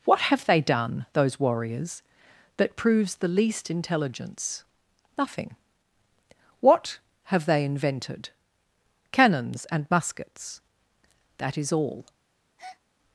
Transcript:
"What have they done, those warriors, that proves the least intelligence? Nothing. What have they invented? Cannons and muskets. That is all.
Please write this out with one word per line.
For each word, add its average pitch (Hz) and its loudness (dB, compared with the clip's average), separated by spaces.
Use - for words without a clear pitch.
"What 359 4
have - 0
they 165 4
done, 127 -2
those 139 0
warriors, 120 -2
that - 0
proves 220 2
the - -2
least 208 0
intelligence? 160 -6
Nothing. - -6
What - 4
have 175 0
they 151 4
invented? 139 -4
Cannons 131 2
and 151 -2
muskets. - -4
That 131 -6
is 147 -4
all. 151 -2